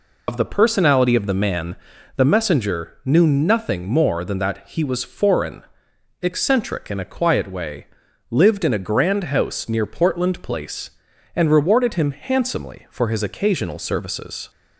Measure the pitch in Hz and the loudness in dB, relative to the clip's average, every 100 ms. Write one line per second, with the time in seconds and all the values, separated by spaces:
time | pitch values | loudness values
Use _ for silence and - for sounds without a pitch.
0 | _ _ - 117 107 - 226 - 165 135 | _ _ -10 -4 -4 2 2 4 4 4
1 | 127 120 101 95 104 87 85 - - - | 4 2 2 0 0 -2 -4 -10 -16 -20
2 | - - 131 208 - 147 101 85 80 - | -12 0 2 4 2 0 0 -4 -6 -8
3 | 127 160 165 139 165 220 - 90 90 139 | 2 4 4 4 2 0 0 -4 0 2
4 | 139 85 90 95 98 - - - 143 127 | 2 0 -2 -2 -2 -4 -8 -4 -2 -4
5 | - - 202 156 82 55 - _ _ _ | -6 -2 2 2 -2 -8 -20 _ _ _
6 | _ _ 175 175 - 262 - - - 98 | _ _ -6 -4 0 0 0 -10 -6 -8
7 | 90 - 170 123 95 92 80 73 - _ | -8 -2 0 0 -2 -6 -8 -10 -16 _
8 | _ _ _ 117 202 202 160 107 92 107 | _ _ _ 4 4 4 -2 -2 0 0
9 | 165 202 156 135 82 - - 113 107 - | 0 -2 -2 -2 -2 -4 -4 -2 -2 0
10 | 180 - 180 180 - 87 76 - - _ | 0 0 -4 -4 -6 -6 -6 -12 -14 _
11 | _ _ _ - 160 156 151 233 240 - | _ _ _ -2 4 4 6 2 2 0
12 | 147 139 - 262 247 - 69 - - - | -2 -2 -2 0 0 -6 -8 -14 -20 -4
13 | 113 110 98 - 208 180 92 78 - 92 | 0 0 -2 -2 0 0 -2 -6 -4 -4
14 | 95 - - - - _ _ | -4 -10 -10 -14 -14 _ _